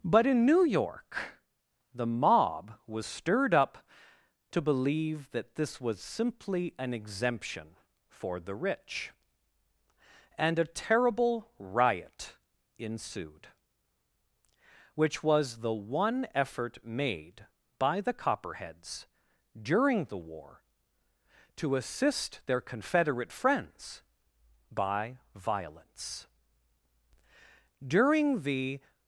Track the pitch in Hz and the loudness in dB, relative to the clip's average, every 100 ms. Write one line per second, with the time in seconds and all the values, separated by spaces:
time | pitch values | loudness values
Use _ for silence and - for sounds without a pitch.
0 | 175 208 254 247 240 339 339 175 92 - | 6 6 6 4 6 6 6 2 0 -6
1 | _ - - - _ _ _ _ _ 120 | _ -10 -10 -14 _ _ _ _ _ -6
2 | 117 117 151 226 101 80 101 110 - 110 | -2 2 4 6 4 -2 -12 -18 -8 -6
3 | - - - 233 269 170 131 - _ - | -6 -6 0 2 4 4 4 -2 _ -20
4 | - _ _ _ _ 175 151 131 135 156 | -20 _ _ _ _ 0 2 2 2 0
5 | 156 156 139 120 - - 151 - 123 104 | -2 -6 -6 -8 -6 -4 -4 -2 -4 -4
6 | - - 240 - - 180 175 - 131 120 | -8 -4 -4 -4 -4 -4 -4 -6 -6 -6
7 | 104 98 123 117 - - 78 82 _ _ | -8 -2 -2 -2 -8 -12 -14 -20 _ _
8 | _ - 95 90 87 101 185 - - - | _ -10 -6 -6 -6 -6 -4 -6 -8 -10
9 | - _ _ _ _ _ _ _ _ _ | -10 _ _ _ _ _ _ _ _ _
10 | _ - _ - 160 165 160 - - 226 | _ -20 _ -2 0 2 0 -4 2 4
11 | 247 220 240 233 - _ 95 104 123 92 | 4 2 0 0 -6 _ -4 4 4 2
12 | - - - - _ _ _ _ 110 113 | -6 -16 -16 -16 _ _ _ _ -8 -8
13 | - 104 78 76 - _ _ _ _ _ | -8 -10 -10 -14 -20 _ _ _ _ _
14 | _ _ _ _ _ _ _ - - - | _ _ _ _ _ _ _ -20 -14 0
15 | 151 - 151 151 135 113 113 110 101 143 | 0 2 4 4 2 -4 -2 -2 -4 -2
16 | 214 254 262 143 135 - 120 - 117 117 | 0 -2 -2 -2 -2 -4 -8 -8 -8 -4
17 | 143 85 76 - - _ _ _ 135 180 | -2 -4 -10 -20 -20 _ _ _ 0 0
18 | 196 - 151 107 87 82 87 80 - - | -4 -2 -2 -2 -6 -10 -12 -14 -14 -14
19 | - _ _ _ _ 113 107 190 277 233 | -16 _ _ _ _ -14 0 2 4 2
20 | 131 98 80 80 69 - _ _ _ _ | -2 -8 -10 -14 -16 -20 _ _ _ _
21 | _ _ _ _ _ - 151 131 - - | _ _ _ _ _ -6 -2 -2 -2 0
22 | 285 - - - - 127 - 113 - 175 | 0 0 -8 -10 -2 -2 -2 -10 2 2
23 | 156 123 120 - 269 277 90 _ - - | 4 0 -6 0 2 2 -2 _ -18 -18
24 | _ _ _ _ _ _ _ 110 98 101 | _ _ _ _ _ _ _ -2 0 0
25 | 113 127 _ 104 104 101 82 78 _ - | -4 -10 _ -8 -2 -2 -4 -14 _ -14
26 | - - - _ _ _ _ _ _ _ | -12 -12 -16 _ _ _ _ _ _ _
27 | _ _ _ - - - _ _ 135 170 | _ _ _ -20 -20 -20 _ _ 2 4
28 | 269 311 294 247 139 135 131 139 _ _ | 6 4 2 0 -2 -2 -4 -6 _ _